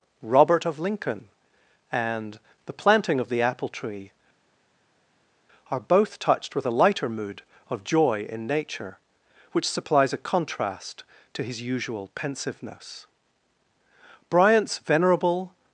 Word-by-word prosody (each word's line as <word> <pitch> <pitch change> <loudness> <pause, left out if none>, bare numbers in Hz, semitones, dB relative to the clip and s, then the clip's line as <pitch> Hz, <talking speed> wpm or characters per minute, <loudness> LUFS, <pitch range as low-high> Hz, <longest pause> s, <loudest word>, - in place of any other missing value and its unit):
'Robert 150 +9 +5
of 165 -3 -3
Lincoln,' 200 +5 -5 0.6
and 115 -3 -3 0.3
'The - - -10
Planting 200 -8 +4
of 125 - -4
the 120 -1 0
Apple 125 +1 -1
Tree' 100 -2 -10 1.6
are 135 -2 -3
both 195 +4 +2
touched - - 0
with 135 - -3
a 120 -1 -1
lighter 200 -9 +4
mood 105 -3 -8 0.3
of 95 - -6
joy 155 -10 +2
in 115 0 -9
nature, 125 -10 -5 0.5
which - - 0
supplies - - +2
a - - -3
contrast - - -4 0.3
to - - -5
his 120 0 -8
usual 120 -5 -5
pensiveness. 140 -3 -9 1.2
Bryant's 205 +5 +5
venerable 180 +3 +2
135 Hz, 120 wpm, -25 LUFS, 115-175 Hz, 1.6 s, Robert